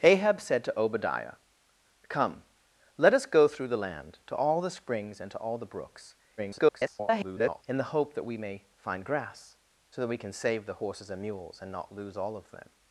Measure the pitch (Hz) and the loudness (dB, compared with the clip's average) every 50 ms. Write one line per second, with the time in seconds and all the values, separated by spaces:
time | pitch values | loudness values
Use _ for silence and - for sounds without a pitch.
0 | - 165 196 190 208 214 202 - - - 135 123 - - - 107 110 110 110 107 | 10 10 8 8 6 2 2 0 0 0 0 0 0 -2 0 2 0 2 0 0
1 | 101 90 65 60 55 - - _ _ _ _ _ _ _ _ _ _ _ _ _ | 0 0 -2 -2 -6 -8 -14 _ _ _ _ _ _ _ _ _ _ _ _ _
2 | _ _ - 143 127 98 69 - - _ _ _ _ _ _ _ _ _ _ - | _ _ 0 0 0 0 0 -8 -18 _ _ _ _ _ _ _ _ _ _ 6
3 | 147 190 226 269 - - - 160 147 147 - - 135 123 120 107 101 95 85 73 | 6 6 6 6 0 4 6 8 8 8 4 -2 -4 -2 -2 -2 -2 -4 -6 -10
4 | 69 78 - _ _ - - - 135 151 156 175 180 180 180 - _ - 120 107 | -12 -16 -20 _ _ -6 -2 0 2 2 2 0 -2 -4 -8 -8 _ -4 -4 -4
5 | 104 104 101 - 92 98 - - - 113 117 117 117 98 - 92 67 - _ - | -4 -8 -12 -12 -14 -12 -10 -8 -6 -6 -6 -6 -8 -10 -10 -12 -12 -12 _ -20
6 | - - - _ _ _ _ - 104 98 101 - - 226 - - - - - - | -20 -20 -20 _ _ _ _ -8 -8 -8 0 4 4 4 4 4 -6 -4 -4 -4
7 | 104 - 113 214 - 95 95 98 - - - - _ - 127 135 127 - 156 151 | 0 0 0 0 0 -6 -2 0 0 0 0 -4 _ -4 -4 -4 -2 0 0 -2
8 | 147 147 - - - 117 117 110 110 101 98 98 _ _ _ _ - 104 92 92 | -2 -2 -4 -8 -6 -6 -8 -8 -8 -10 -10 -12 _ _ _ _ -6 -6 -6 -6
9 | 95 127 143 147 120 - - - - - - _ _ _ _ _ _ _ - - | -4 -4 -4 -4 -4 -8 -14 -18 -20 -20 -20 _ _ _ _ _ _ _ -6 -6
10 | 123 117 120 117 - 101 95 - - 120 113 110 101 104 92 - 113 101 95 - | -4 -4 -4 -6 -6 -10 -10 -2 0 0 0 0 -4 -8 -8 -6 -6 -6 -6 -8
11 | 101 98 98 92 101 107 104 95 87 82 - - 95 95 95 90 - - 101 101 | -10 -10 -10 -8 -6 -8 -8 -10 -12 -14 -14 -14 -14 -12 -10 -10 -12 -12 -12 -12
12 | 101 101 92 104 95 104 110 101 87 _ - 90 - - _ _ _ _ | -12 -10 -6 -6 -6 -6 -6 -10 -14 _ -20 -20 -20 -20 _ _ _ _